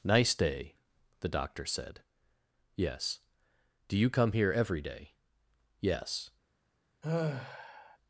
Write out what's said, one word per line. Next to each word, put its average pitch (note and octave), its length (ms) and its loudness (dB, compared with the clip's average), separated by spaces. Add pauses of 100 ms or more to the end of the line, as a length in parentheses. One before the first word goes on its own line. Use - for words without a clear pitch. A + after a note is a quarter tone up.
"Nice A#2 300 6
day," C#2+ 420 -2 (440)
the F2 100 -4
Doctor C#2 360 -4
said. - 380 -8 (720)
"Yes." D2+ 440 -4 (680)
"Do G2 100 0
you A#2 120 4
come A#2+ 220 4
here G2+ 200 2
every G2 300 0
day?" C2 320 -10 (680)
"Yes." - 520 -2 (1800)